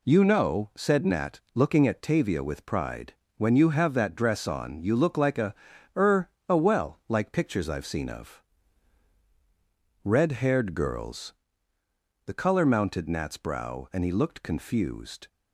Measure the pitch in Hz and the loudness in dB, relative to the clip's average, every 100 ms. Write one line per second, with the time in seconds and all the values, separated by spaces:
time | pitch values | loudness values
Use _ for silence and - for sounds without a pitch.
0 | - 170 196 208 90 87 107 - - 147 | 6 6 6 4 2 -2 -6 -8 0 2
1 | 190 85 71 - _ - 143 160 135 92 | 2 -2 -4 -10 _ 0 2 4 4 2
2 | - 160 104 78 69 76 - 101 67 60 | -2 0 0 -2 -4 -8 -4 -4 -4 -8
3 | 60 _ _ _ 110 123 165 151 170 127 | -14 _ _ _ 2 4 4 4 0 0
4 | 104 80 117 104 - 71 60 76 90 117 | -2 0 -2 -2 -4 -6 -8 -6 0 2
5 | 165 - 143 139 104 - - - _ - | 2 2 0 0 -6 -6 -20 -20 _ 0
6 | 202 196 175 _ - 175 180 208 76 - | 2 2 -2 _ 0 2 2 0 -4 -10
7 | _ 110 101 - 165 104 78 71 - 78 | _ -2 -2 -4 -4 -4 -4 -6 -6 -6
8 | 65 57 57 - _ _ _ _ _ _ | -6 -10 -16 -20 _ _ _ _ _ _
9 | _ _ _ _ _ _ _ _ _ _ | _ _ _ _ _ _ _ _ _ _
10 | 101 117 165 120 131 131 104 82 69 58 | 2 2 2 0 0 2 0 -2 -2 -2
11 | 57 60 - _ _ _ _ _ _ _ | -8 -12 -16 _ _ _ _ _ _ _
12 | _ _ - - 185 185 151 113 101 92 | _ _ -12 -4 0 4 4 4 2 -2
13 | 80 85 76 - 82 65 58 62 67 92 | -4 -4 -4 -8 -6 -6 -6 -10 -8 -4
14 | 90 92 160 - - 78 - 113 78 55 | -2 0 -2 -6 -6 -6 -4 -4 -4 -6
15 | 58 - - _ _ | -14 -18 -20 _ _